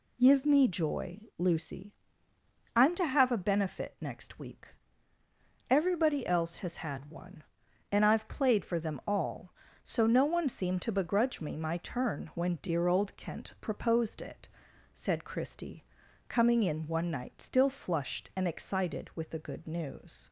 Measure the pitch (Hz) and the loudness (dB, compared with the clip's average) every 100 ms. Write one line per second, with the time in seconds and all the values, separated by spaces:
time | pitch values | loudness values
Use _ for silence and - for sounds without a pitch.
0 | _ _ 247 277 294 285 254 175 156 147 | _ _ 6 6 6 6 4 2 0 0
1 | 135 170 - - 180 165 - 139 202 _ | -4 -10 -16 0 2 2 -2 -10 -12 _
2 | _ _ _ _ _ _ _ 226 277 349 | _ _ _ _ _ _ _ 2 4 4
3 | 320 277 254 233 190 202 190 - - _ | 0 2 2 2 0 0 0 -4 -8 _
4 | 156 156 - - 135 - - - _ _ | -8 -8 -12 -12 -12 -12 -20 -20 _ _
5 | _ _ _ _ _ _ _ 269 349 339 | _ _ _ _ _ _ _ 2 2 2
6 | 311 285 - 175 170 - 180 - 156 135 | 2 2 0 0 0 -4 -8 -6 -6 -8
7 | 143 - - 156 - _ _ _ _ 208 | -10 -14 -14 -16 -20 _ _ _ _ 2
8 | 208 220 - - 269 214 - 170 160 151 | 4 4 0 0 4 4 2 -2 -2 -4
9 | - 202 131 - 180 _ - _ - - | -2 0 0 -4 -12 _ -20 _ -6 0
10 | 226 247 294 339 311 - 180 185 - 190 | 4 4 4 2 0 0 -2 0 0 -2
11 | 175 196 254 - 151 147 160 170 - 240 | 0 2 0 -2 -6 -4 -4 -4 -4 -2
12 | 254 151 156 - 180 175 - 170 175 185 | -2 -2 -6 -4 -2 -2 -2 0 2 2
13 | 202 - - - - - - 208 240 233 | 0 -6 -10 -10 -10 -10 -8 -2 2 2
14 | 226 - - - - - - - _ - | 0 -6 -12 -12 -20 -20 -20 -20 _ -8
15 | - 160 - 170 147 - - 160 _ _ | -2 -2 -2 -6 -6 -8 -12 -12 _ _
16 | _ _ _ - 233 240 196 156 156 165 | _ _ _ 2 4 4 2 0 -2 -2
17 | 175 139 127 - - 254 269 - - 160 | -2 -4 -6 -12 -2 2 2 0 -2 -2
18 | 127 - - - 185 - - 190 180 147 | -2 -8 -8 -2 -2 -4 -4 -2 -2 -4
19 | - - 160 160 156 143 - 170 147 127 | -8 -10 -6 -8 -8 -10 -6 -6 -6 -8
20 | - - - | -14 -18 -18